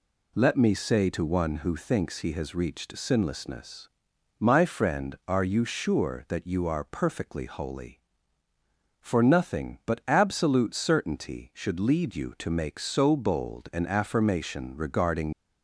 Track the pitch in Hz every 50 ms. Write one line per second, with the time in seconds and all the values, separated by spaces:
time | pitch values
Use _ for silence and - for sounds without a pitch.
0 | _ _ _ _ _ _ _ 101 120 151 - 143 120 110 98 - - - 117 104
1 | 98 92 - - 85 76 87 90 85 80 76 76 - 87 82 80 - - 135 104
2 | 85 - - - - 85 76 85 80 - - 87 87 78 - - - - - -
3 | - - 139 113 98 73 65 - - - 65 58 - - - - - _ _ _
4 | _ _ _ _ _ _ _ _ 107 117 127 156 180 165 - - 117 90 73 69
5 | 67 67 - - _ - 92 95 95 92 98 113 117 - - - - 202 202 147
6 | 90 69 64 62 64 _ 87 82 - 87 92 90 87 82 80 76 73 _ - -
7 | 180 165 - - - _ - 73 64 60 - - 73 65 65 67 62 60 - _
8 | _ _ _ _ _ _ _ _ _ _ _ _ _ _ _ _ _ _ _ _
9 | _ - - 117 117 123 160 180 170 - - 78 65 62 64 - _ - 113 -
10 | _ - 139 180 208 190 - - 185 151 131 127 120 - - - - - 160 151
11 | - 82 76 - - - 67 60 62 - _ - - 101 87 85 98 117 147 170
12 | 175 120 98 80 64 60 - _ - - 82 85 80 73 _ - - - - 147
13 | 139 147 156 143 110 107 85 69 62 58 57 60 - - - 82 87 76 98 104
14 | 104 - - 117 110 107 95 82 76 - - 73 64 64 65 71 78 73 - -
15 | 90 85 82 82 80 78 73 _ _ _ _ _